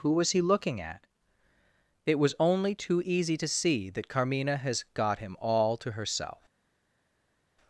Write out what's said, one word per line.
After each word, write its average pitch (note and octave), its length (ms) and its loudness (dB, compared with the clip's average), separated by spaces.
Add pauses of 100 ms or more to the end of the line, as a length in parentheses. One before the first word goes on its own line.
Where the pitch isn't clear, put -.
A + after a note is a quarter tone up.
Who D3 120 2
was E3+ 180 2
he F#3 100 4
looking F3 400 0
at? E2 240 -12 (1000)
It D#3 100 2
was C#3+ 220 4
only F#3+ 340 2
too F3 300 0
easy F3 320 0
to D3+ 140 -4
see A#2 400 0
that G#2 180 -8
Carmina C3+ 480 0
has B2+ 380 -4
got G#2+ 260 0
him F#2+ 220 -10
all A2+ 340 2
to A#2 160 -8
herself. - 480 -6 (1300)